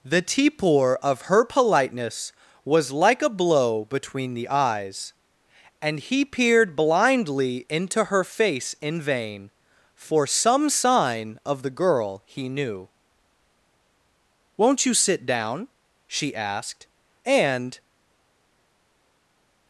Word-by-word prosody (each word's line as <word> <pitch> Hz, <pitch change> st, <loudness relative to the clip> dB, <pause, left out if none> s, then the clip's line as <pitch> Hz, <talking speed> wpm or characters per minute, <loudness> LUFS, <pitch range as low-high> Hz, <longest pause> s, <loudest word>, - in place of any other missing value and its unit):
The 175 Hz, +7 st, +1 dB
tepor 175 Hz, -, +2 dB
of 140 Hz, -3 st, -1 dB
her 210 Hz, +8 st, +4 dB
politeness 130 Hz, -, 0 dB, 0.3 s
was 150 Hz, -1 st, +2 dB
like 200 Hz, -, +3 dB
a 300 Hz, -, +2 dB
blow 140 Hz, -, +1 dB
between 135 Hz, +1 st, -7 dB
the 120 Hz, 0 st, -8 dB
eyes, 105 Hz, -9 st, -2 dB, 0.7 s
and 150 Hz, 0 st, -3 dB
he 265 Hz, -, -1 dB
peered 230 Hz, -, +3 dB
blindly 155 Hz, -, +1 dB
into 190 Hz, +7 st, -1 dB
her 195 Hz, -1 st, +1 dB
face 180 Hz, -, -2 dB
in 150 Hz, +3 st, -5 dB
vain 110 Hz, -9 st, -5 dB, 0.4 s
for 155 Hz, -2 st, -1 dB
some 260 Hz, -, +3 dB
sign 120 Hz, -, +1 dB
of 140 Hz, -2 st, -4 dB
the 140 Hz, -, -5 dB
girl 110 Hz, -, -1 dB
he 130 Hz, +4 st, -10 dB
knew. 120 Hz, -9 st, -7 dB, 1.7 s
"Won't 255 Hz, +6 st, +3 dB
you 245 Hz, -, +2 dB
sit 180 Hz, -11 st, +3 dB
down?" 120 Hz, -, -3 dB, 0.4 s
she -, -, -4 dB
asked, -, -, -7 dB, 0.4 s
and 130 Hz, -, +1 dB
145 Hz, 110 wpm, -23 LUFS, -, 1.7 s, her